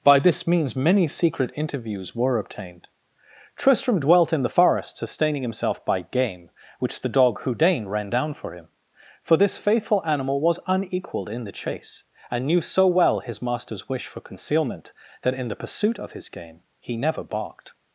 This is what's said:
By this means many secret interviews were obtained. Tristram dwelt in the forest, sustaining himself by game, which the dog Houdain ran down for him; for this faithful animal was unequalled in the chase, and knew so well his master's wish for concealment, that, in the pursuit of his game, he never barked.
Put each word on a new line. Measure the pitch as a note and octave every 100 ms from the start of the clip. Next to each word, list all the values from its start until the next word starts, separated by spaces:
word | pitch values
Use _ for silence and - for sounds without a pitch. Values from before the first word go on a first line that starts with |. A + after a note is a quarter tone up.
By | D3 C#3
this | D#3+ D#3 -
means | F3 C#3+
many | C3 D3 G3+ E3
secret | - E3 - B2
interviews | - D3+ C3+ A2+ G2+ F#2
were | A2+ B2+ A#2+
obtained. | G2+ - F#2 F2 - _ _ _ _ - -
Tristram | - - B3 - G3
dwelt | C3+ F3+ E3+
in | D3+
the | B2
forest, | - F3+ A2 - -
sustaining | A#2 - D#3 D3
himself | B2 G#2+ A2+ G2+
by | - F#2+
game, | E2+ B2+ B2 F2+ F2 _ - _
which | B2 -
the | B2+
dog | C3+ B2+ G#2
Houdain | C3 A2+ F3 D3 G2+
ran | G#2 G2+
down | A#2+ D3+
for | - F#2
him; | F2 E2 _ _ _ - _
for | - D#3+
this | G3+ -
faithful | - A3 - G#3 E3
animal | D3 C3+ C#3
was | D#3+ E3 -
unequalled | F#3 F#3 F#3 - G#2+ F3+
in | A#2
the | G#2+
chase, | - C#3+ - - - _ _ -
and | A#2+ C3
knew | F3
so | - - F#3+
well | F3 D#3+ G#2
his | - G#2+
master's | A#2+ B2 - G#2 -
wish | C3 -
for | A#2
concealment, | - F#2 - D#3 C#3 F2 - _ - -
that, | B2+
in | B2+ B2
the | G#2
pursuit | A2+ - G#3+ A3+
of | G#2
his | G2+ -
game, | F#2+ E2+ E2 _ _
he | -
never | A#2 C#3+ -
barked. | E2+ G#2+ F#2+ - - _ _